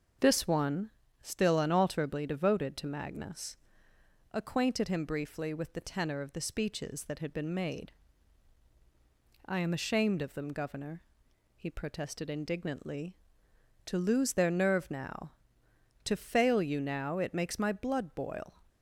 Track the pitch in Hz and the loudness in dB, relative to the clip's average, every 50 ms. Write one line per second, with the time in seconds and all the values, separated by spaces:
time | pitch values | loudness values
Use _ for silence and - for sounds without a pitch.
0 | _ _ _ _ - 269 262 - - - 165 151 143 139 143 170 208 220 _ _ | _ _ _ _ 6 6 6 6 2 2 2 4 4 2 0 -2 -4 -6 _ _
1 | _ _ _ _ - - - - 190 175 165 160 151 151 170 185 190 180 - - | _ _ _ _ -14 -14 0 2 4 6 6 4 4 4 6 4 4 4 2 -2
2 | 151 139 - 147 147 139 151 143 175 196 214 190 139 135 143 - - 147 143 147 | -2 -2 -2 -4 -2 -4 -2 2 4 2 4 2 0 -4 -4 -6 -6 -6 -6 -6
3 | - - - - - - 151 - - - - _ _ _ - - - - - - | -6 -8 -8 -8 -10 -10 -10 -12 -12 -12 -14 _ _ _ -20 -20 -20 -20 -20 -20
4 | - _ _ _ _ _ - - - - - 254 254 262 247 - 214 180 185 165 | -20 _ _ _ _ _ -8 -8 -8 -2 0 2 2 2 2 0 0 0 0 -2
5 | 156 143 156 151 147 - - - 160 156 156 156 165 - - 165 - - - 196 | 0 -2 -2 -2 -4 -4 -6 -6 -4 -4 -2 -4 -6 -6 -6 -10 -10 -6 -4 -2
6 | 170 156 143 139 143 143 - 170 156 - - - 220 208 - - - - - 147 | -2 -2 -2 -4 -6 -6 -6 -6 -6 -4 -2 -2 -2 -2 -2 -4 -8 -6 -8 -10
7 | - - 147 - 160 143 - 160 151 156 175 185 185 156 131 - - - _ _ | -8 -8 -6 -6 -6 -6 -4 -4 -4 -2 -2 -2 -2 -4 -4 -6 -10 -14 _ _
8 | _ _ _ _ _ _ _ _ _ - _ _ _ _ _ _ _ _ _ _ | _ _ _ _ _ _ _ _ _ -20 _ _ _ _ _ _ _ _ _ _
9 | _ _ _ _ _ _ _ _ - - 190 185 175 170 170 156 - - 233 220 | _ _ _ _ _ _ _ _ -8 -2 0 0 2 2 2 0 0 2 4 4
10 | 220 214 196 160 151 135 - - 143 147 143 156 143 143 - 139 143 147 160 170 | 4 4 4 2 0 -4 -4 -6 -6 -4 -4 -4 -4 -4 -6 -8 -8 -8 -10 -12
11 | _ _ _ _ _ _ _ _ _ _ _ _ - 165 - - - 147 - - | _ _ _ _ _ _ _ _ _ _ _ _ -8 -6 -6 -4 -6 -6 -6 -6
12 | 147 139 - - 160 156 147 151 151 143 170 175 - - 139 - - 151 147 143 | -8 -6 -6 -8 -6 -4 -4 -4 -2 -2 -4 -2 -2 -4 -4 -4 -6 -8 -6 -6
13 | 151 180 - _ _ _ _ _ _ _ _ _ _ _ _ _ _ - - 180 | -6 -8 -10 _ _ _ _ _ _ _ _ _ _ _ _ _ _ -2 -2 0
14 | 180 196 233 262 277 254 - - 180 170 175 180 190 190 190 185 - - 147 135 | 4 4 4 4 4 2 4 4 4 4 4 4 4 4 4 2 0 -2 -6 -6
15 | 131 - - - - 156 - _ _ _ _ _ _ _ _ _ _ _ _ _ | -6 -8 -8 -10 -12 -12 -14 _ _ _ _ _ _ _ _ _ _ _ _ _
16 | _ - 208 - - - - 233 240 254 247 214 175 143 147 147 139 143 139 139 | _ -2 -2 -2 -2 2 4 4 6 6 6 4 2 2 0 0 0 -2 -2 -2
17 | 135 143 160 190 175 - - 175 175 175 - - 214 208 208 196 - 254 269 269 | -2 -2 0 0 -2 0 0 -2 -2 0 0 0 0 0 0 -2 -2 0 0 0
18 | 202 151 _ - 135 - - - - - - - - _ _ _ | -2 -4 _ -6 -6 -4 -4 -6 -8 -10 -14 -20 -20 _ _ _